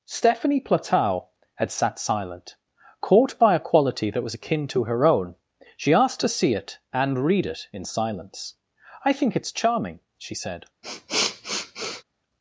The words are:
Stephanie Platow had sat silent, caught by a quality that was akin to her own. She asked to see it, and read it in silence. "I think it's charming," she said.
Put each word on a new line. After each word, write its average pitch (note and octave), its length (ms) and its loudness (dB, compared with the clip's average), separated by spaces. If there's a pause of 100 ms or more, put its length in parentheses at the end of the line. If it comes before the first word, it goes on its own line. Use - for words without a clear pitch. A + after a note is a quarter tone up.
Stephanie C4+ 540 0
Platow C3 680 0 (280)
had A2+ 160 -2
sat - 280 -2
silent, F#2+ 560 -4 (460)
caught C4 360 4
by G#3+ 160 6
a D#3+ 60 2
quality C3+ 500 2
that A#2 140 -4
was A2+ 100 -6
akin D3+ 340 -4
to B2 180 0
her A#2+ 200 0
own. F#2+ 300 2 (420)
She C#3+ 160 2
asked B3 260 2
to B3 100 0
see D3 240 2
it, - 260 -6 (120)
and C3 340 -2
read F3 200 2
it E2 260 -10
in F#2 140 -10
silence. G#2 720 -8 (500)
"I C#4 80 2
think C4+ 220 0
it's - 160 -4
charming," C#3 480 -2 (160)
she - 180 -14
said. F2 300 -8 (1800)